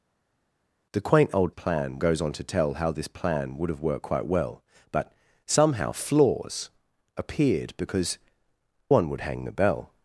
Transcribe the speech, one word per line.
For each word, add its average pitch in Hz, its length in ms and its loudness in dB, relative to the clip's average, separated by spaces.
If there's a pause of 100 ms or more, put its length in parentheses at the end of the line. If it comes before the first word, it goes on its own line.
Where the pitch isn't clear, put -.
(920)
The 101 100 -2
quaint 151 320 6
old 92 200 2
plan 69 500 -4
goes 82 240 2
on 76 120 -2
to - 100 -10
tell 76 300 0
How 80 180 -2
this 76 160 -6
plan 69 500 -4
would 82 120 -2
have 71 120 -6
worked 73 220 -2
quite 69 220 -4
well, 73 360 -2 (300)
But, - 200 -2 (340)
somehow, 131 460 2
flaws - 800 0 (480)
Appeared, 90 580 -2
because 90 420 -4 (720)
One 104 180 6
would 69 140 -6
hang 64 240 -8
the 55 80 -10
bell. 85 380 0 (120)